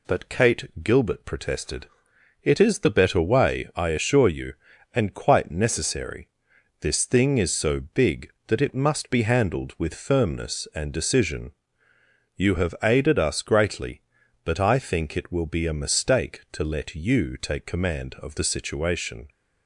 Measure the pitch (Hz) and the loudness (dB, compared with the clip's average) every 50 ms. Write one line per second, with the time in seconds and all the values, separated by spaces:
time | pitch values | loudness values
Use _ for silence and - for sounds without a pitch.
0 | _ - 92 90 - _ - - 127 123 113 - - - _ 85 80 104 113 139 | _ -2 -4 -4 -4 _ 2 4 4 4 4 2 -6 -12 _ -8 0 4 4 4
1 | 123 92 - - _ - 78 71 - - 65 - - - 67 62 - _ _ _ | 4 2 -4 -6 _ -10 -8 -6 -4 -6 -6 -6 -6 -10 -10 -12 -12 _ _ _
2 | _ _ _ _ _ _ _ _ _ - 147 - 190 240 190 - - - 104 98 | _ _ _ _ _ _ _ _ _ 0 4 4 4 4 4 2 0 2 4 4
3 | 92 92 - 92 80 90 120 131 113 76 64 65 62 - _ - 87 85 78 76 | 4 4 4 0 2 4 4 4 4 2 0 -2 -6 -8 _ -2 -2 0 0 -2
4 | - - - 143 127 98 78 69 64 65 - _ _ - - _ _ _ - 123 | 0 4 4 6 6 4 2 -2 -10 -12 -12 _ _ -20 -20 _ _ _ -2 -2
5 | 107 95 _ - - - 135 95 - - 76 87 110 117 - - 78 - - 71 | -2 -2 _ -2 4 4 4 4 4 -2 -2 0 0 0 0 -4 -4 -4 -4 -6
6 | 62 - 60 - - _ _ _ _ _ _ _ _ _ _ _ - 76 71 - | -8 -8 -10 -14 -16 _ _ _ _ _ _ _ _ _ _ _ -4 -2 -2 -2
7 | - - - 123 127 143 139 123 92 80 - - - 76 71 69 67 - _ - | 0 2 4 4 4 4 2 2 0 0 -2 -2 -2 -2 -2 -2 -6 -4 _ 2
8 | 127 95 69 60 - - _ _ _ - 110 - 143 - - 131 139 151 147 - | 2 2 2 -2 -10 -20 _ _ _ -4 0 0 0 -2 -2 -2 -2 -2 -2 -2
9 | - _ - 120 107 104 123 127 110 85 78 67 65 65 - _ 85 80 - - | -4 _ 0 0 2 2 2 2 2 0 -2 -4 -8 -8 -6 _ -4 -4 -4 -8
10 | - - 139 135 117 85 67 60 57 - - - - - _ 82 76 73 67 80 | -2 0 2 2 2 0 -2 -6 -8 -8 -8 -10 -10 -10 _ -6 -6 -4 -4 -4
11 | - - - 120 104 78 71 60 58 62 _ _ _ _ _ _ _ _ _ _ | -4 2 2 2 2 0 -4 -8 -10 -12 _ _ _ _ _ _ _ _ _ _
12 | _ _ _ _ _ _ _ - 90 101 92 82 92 82 - - - 107 120 135 | _ _ _ _ _ _ _ 0 2 2 2 2 0 -2 -2 -2 0 2 2 4
13 | 139 156 147 - 80 73 - - - - 113 107 107 98 - - 65 62 65 _ | 4 2 2 2 0 0 -2 -6 -2 2 2 4 4 2 -2 -8 -10 -10 -10 _
14 | _ _ _ _ _ _ _ _ _ 82 82 - 95 101 123 139 - - - 85 | _ _ _ _ _ _ _ _ _ -4 -2 2 2 2 2 2 0 -2 -2 -2
15 | 80 76 - 90 - - 87 85 82 78 - 85 82 80 78 76 71 - - - | -2 -2 -6 -8 -6 -4 -4 -4 -4 -2 -2 -2 -2 -2 -2 -4 -4 -2 -2 -2
16 | - - 131 117 73 - - - _ _ - - - 78 78 73 71 - - 80 | 2 2 0 0 0 -4 -10 -20 _ _ -8 -8 -6 -4 -4 -6 -8 -8 -12 -8
17 | 78 110 135 123 80 64 62 - - - 76 69 _ - - 87 92 90 80 67 | -2 0 0 0 0 -2 -6 -10 -6 -6 -6 -6 _ -6 -4 -2 -2 -2 -2 -4
18 | 65 65 - - - 76 76 - 82 - - 69 - - - 71 80 87 87 - | -8 -10 -12 -12 -14 -10 -6 -4 -4 -4 -4 -6 -8 -8 -6 -4 -2 -2 -2 -2
19 | - - - 57 58 69 _ _ _ _ _ _ _ | -6 -10 -12 -14 -18 -20 _ _ _ _ _ _ _